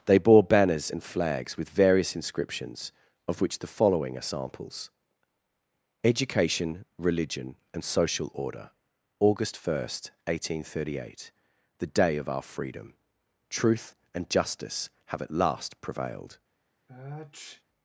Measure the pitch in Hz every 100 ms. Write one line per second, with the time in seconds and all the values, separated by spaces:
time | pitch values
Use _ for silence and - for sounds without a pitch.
0 | - 98 98 110 95 104 95 78 - 82
1 | - 90 82 67 62 - 80 98 95 95
2 | 87 85 - - - - 62 60 - _
3 | _ _ - 87 92 - - - 107 87
4 | 67 64 - 73 65 - - - - _
5 | _ _ _ _ _ _ _ _ _ _
6 | 113 120 135 110 82 - 82 85 - -
7 | 87 82 78 69 64 67 _ 82 - -
8 | 82 - 71 - 67 55 53 _ _ _
9 | _ _ 104 104 110 - - 76 58 -
10 | - _ - 82 - 80 76 80 76 71
11 | 57 - - _ _ _ _ _ 85 -
12 | 87 76 71 67 - - 69 57 55 _
13 | _ _ _ _ _ - 113 113 - _
14 | _ 87 90 92 85 - 53 - - _
15 | _ - - 78 87 65 - - - 65
16 | 64 50 50 53 _ _ _ _ _ 127
17 | 135 147 151 - - - _ _